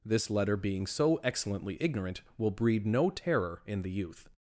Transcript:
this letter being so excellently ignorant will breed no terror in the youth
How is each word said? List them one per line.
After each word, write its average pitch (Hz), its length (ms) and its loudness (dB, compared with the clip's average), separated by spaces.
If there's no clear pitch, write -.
this 110 280 2
letter 101 260 2
being 98 300 -2
so 160 300 2
excellently 101 640 -2
ignorant 101 440 -2
will 110 140 2
breed 110 360 2
no 135 240 2
terror 104 560 -2
in 98 160 -4
the 92 80 -4
youth 92 400 -6